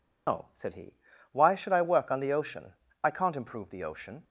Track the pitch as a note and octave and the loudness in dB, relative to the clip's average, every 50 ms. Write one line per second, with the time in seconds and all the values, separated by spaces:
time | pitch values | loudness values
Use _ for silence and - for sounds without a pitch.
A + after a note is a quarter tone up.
0 | _ _ _ _ _ - F#2+ E2+ - _ _ - - G#2 F2 F#2+ F2+ F#2+ _ _ | _ _ _ _ _ -2 -2 -2 -6 _ _ -10 -10 -10 -10 -10 -18 -18 _ _
1 | _ _ - - - _ _ B2 D3+ E3+ G3 F#3 - G#3 F#3+ F3 F3 E3+ F3+ D#3 | _ _ -20 -20 -20 _ _ 6 6 6 6 2 0 2 2 2 4 4 4 2
2 | C3+ - C#3 C3+ C#3 C3+ C#3+ D3+ C#3+ - - - - - - _ _ _ _ _ | 4 2 -2 -2 0 0 0 0 -2 -4 -10 -12 -14 -16 -20 _ _ _ _ _
3 | - D#3 - - F#3 F#3 D3+ C#3 A#2 - - A2+ G2 - - F#2 F2 D#2 D#2 - | 0 0 0 2 0 0 0 -2 -8 -8 -10 -12 -10 -10 -10 -8 -8 -8 -8 -10
4 | - F#2+ G#2+ D3+ - _ | -12 -14 -14 -16 -16 _